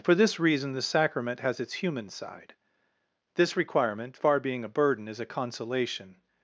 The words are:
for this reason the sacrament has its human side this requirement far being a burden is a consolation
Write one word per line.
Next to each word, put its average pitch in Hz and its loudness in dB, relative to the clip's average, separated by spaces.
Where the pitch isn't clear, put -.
for 175 6
this 208 4
reason 147 2
the 131 -4
sacrament 127 0
has 127 -2
its 123 -6
human 131 -4
side 92 -14
this 175 2
requirement 123 0
far 143 4
being 127 -4
a 107 -8
burden 131 2
is 110 -10
a 113 -4
consolation 120 -4